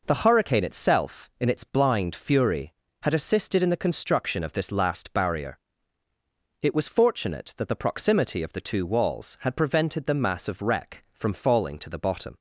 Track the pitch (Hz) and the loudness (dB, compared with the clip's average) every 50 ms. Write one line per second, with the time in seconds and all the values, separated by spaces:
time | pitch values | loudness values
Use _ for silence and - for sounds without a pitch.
0 | _ - 147 - - 220 233 226 208 - 131 107 90 - - - - 185 160 104 | _ 0 -2 4 4 4 4 4 4 2 2 0 0 0 -2 0 2 2 2 2
1 | 76 65 - - - _ _ _ 123 120 123 - - _ - 135 139 135 120 107 | 0 -4 -10 -18 -20 _ _ _ -2 -2 0 -2 -6 _ 0 2 2 2 2 2
2 | 92 85 82 - - - 139 139 127 107 85 73 69 - _ _ _ _ _ _ | 0 -2 -4 -8 -2 2 2 4 4 2 0 -2 -4 -10 _ _ _ _ _ _
3 | - 151 151 156 - - 220 214 - - - 185 180 175 175 - - 175 170 - | -2 0 0 0 0 2 0 0 0 0 0 0 2 2 0 0 -2 -2 -2 -2
4 | - - 165 127 - - - 95 82 78 - 101 95 - 104 101 92 90 82 - | 0 0 0 0 0 -2 -4 -4 -4 -4 -4 -4 -4 -2 0 0 0 0 0 -2
5 | - - _ 107 95 87 85 78 71 67 67 _ _ _ _ _ _ _ _ _ | -6 -2 _ 0 0 0 -2 -4 -6 -10 -12 _ _ _ _ _ _ _ _ _
6 | _ _ _ _ _ _ _ _ _ _ _ _ - 147 - 151 156 - - - | _ _ _ _ _ _ _ _ _ _ _ _ -2 0 0 0 -2 2 4 4
7 | 233 240 - - - 98 78 64 - - - - 113 - 117 _ - 127 - - | 4 4 4 0 -4 -4 -4 -4 -8 -12 -6 -6 -4 -4 -4 _ -2 -2 -2 0
8 | - - 220 196 123 - - 92 80 78 - - - - - 101 90 85 107 120 | 2 2 4 4 2 0 -2 -4 -6 -4 -6 -8 -6 -2 -2 -2 -2 0 0 2
9 | 110 85 65 57 - - - _ - 131 - - 160 135 - 156 160 156 - 160 | 2 0 -2 -4 -8 -10 -10 _ -6 -4 0 0 -2 0 2 0 0 0 -2 -4
10 | 131 - 147 143 123 98 92 87 - - 92 - 101 110 117 92 - _ - - | -2 -2 0 0 0 0 0 -2 -4 -6 -6 -2 -2 0 0 -2 -4 _ -20 -20
11 | _ _ _ _ - 107 95 - - 131 120 117 95 71 71 78 - 80 80 78 | _ _ _ _ -2 -2 -2 0 2 2 2 4 2 -2 -6 -10 -10 -10 -8 -4
12 | - 95 92 - - - - _ | -2 -2 -2 -2 -8 -14 -12 _